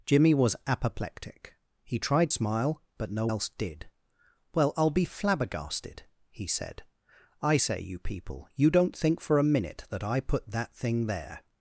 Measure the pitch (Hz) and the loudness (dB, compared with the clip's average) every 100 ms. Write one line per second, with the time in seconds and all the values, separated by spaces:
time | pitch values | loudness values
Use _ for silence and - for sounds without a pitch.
0 | - 143 160 143 120 - - 127 117 - | 4 6 8 6 4 2 -4 -2 -2 -4
1 | 101 - - - - _ _ _ - 117 | -8 -8 -16 -16 -20 _ _ _ -8 -6
2 | - 147 170 - 107 110 135 160 _ _ | 0 2 2 0 0 0 -2 -4 _ _
3 | 104 107 113 110 - - 101 76 - _ | -6 -2 -2 -2 -6 -6 -8 -8 -18 _
4 | _ _ _ _ _ 165 147 - 156 156 | _ _ _ _ _ 0 0 2 2 2
5 | 175 - 202 180 131 80 76 - - - | -2 -2 -2 0 -2 -6 -6 -10 -10 -16
6 | - _ _ - 80 - - - - _ | -20 _ _ -10 -6 -6 -6 -10 -18 _
7 | _ - _ _ 151 151 - 92 90 90 | _ -20 _ _ 2 2 2 -4 -6 -4
8 | - 95 - 65 - - 151 175 180 - | -4 -4 -8 -10 -10 2 4 6 2 2
9 | 156 160 - 147 147 143 87 - - 95 | 0 0 2 2 4 2 0 -10 -10 -8
10 | 104 131 - 139 - 117 117 - 120 117 | -4 -4 0 -2 -2 -6 -6 -6 -2 0
11 | 110 92 71 - _ _ | -2 -4 -8 -16 _ _